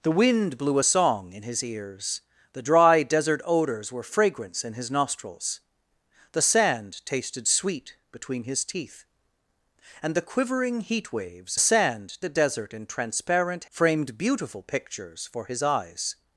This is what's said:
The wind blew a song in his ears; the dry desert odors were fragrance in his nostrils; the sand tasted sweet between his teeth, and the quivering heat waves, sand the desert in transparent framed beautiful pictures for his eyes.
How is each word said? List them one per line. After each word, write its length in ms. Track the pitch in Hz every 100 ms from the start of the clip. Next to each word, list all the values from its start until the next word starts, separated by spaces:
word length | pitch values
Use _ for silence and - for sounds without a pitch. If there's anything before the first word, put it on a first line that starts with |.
The 80 | 160
wind 460 | 165 247 233 196 120
blew 220 | 143 139
a 40 |
song 520 | 139 185 170 107 90
in 100 | 98
his 180 | 110 117
ears; 600 | 123 107 101 98 - - _ _ _
the 80 | 135
dry 420 | 123 165 165 160
desert 380 | 127 156 151 151
odors 480 | - 165 151 107 107
were 240 | 123 110
fragrance 480 | - 208 143 98 -
in 120 | 120
his 140 | 110 117
nostrils; 720 | 143 139 - 101 - - - _ _ _ _ _ _ _
the 100 | 160
sand 640 | - 226 202 120 101 -
tasted 440 | - 131 - 131 110
sweet 480 | - 190 151 - - _
between 340 | - - 127
his 200 | 117 135
teeth, 400 | - 185 117 - _ _ _ _ _ _ _ _ - -
and 140 | 156
the 60 | 160
quivering 580 | 170 - 254 262 254 240
heat 300 | - 226 -
waves, 460 | 113 90 90 92 -
sand 640 | - 226 165 113 101 -
the 100 | 180
desert 440 | 147 147 120 104
in 120 | 110
transparent 800 | 107 - 117 - - 175 175 175 -
framed 480 | - 165 156 135 110
beautiful 440 | 208 277 143 101
pictures 640 | - 135 - - 90 82 -
for 140 | 120 107
his 160 | 123
eyes. 540 | 143 135 87 87 - - _